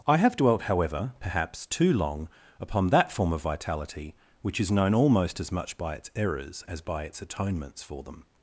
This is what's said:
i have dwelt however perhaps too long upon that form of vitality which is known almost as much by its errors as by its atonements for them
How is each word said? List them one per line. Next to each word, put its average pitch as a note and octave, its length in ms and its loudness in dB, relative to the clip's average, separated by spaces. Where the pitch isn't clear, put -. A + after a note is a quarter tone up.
i D3+ 100 4
have A3 180 4
dwelt A#2 280 4
however F2+ 560 0
perhaps E2 460 -4
too F3+ 280 2
long D#2 340 -2
upon F#2+ 280 0
that F2 240 4
form F2 220 0
of D#2 80 -2
vitality D2+ 760 -6
which - 180 -4
is F#2+ 120 0
known G2 220 4
almost A2 460 4
as F#2+ 120 -6
much - 260 -6
by D#2 180 -6
its - 200 -16
errors D#2+ 520 -4
as E2 140 -10
by D#2 220 -6
its - 180 -12
atonements F2+ 640 -6
for C#2 200 -12
them D2 220 -16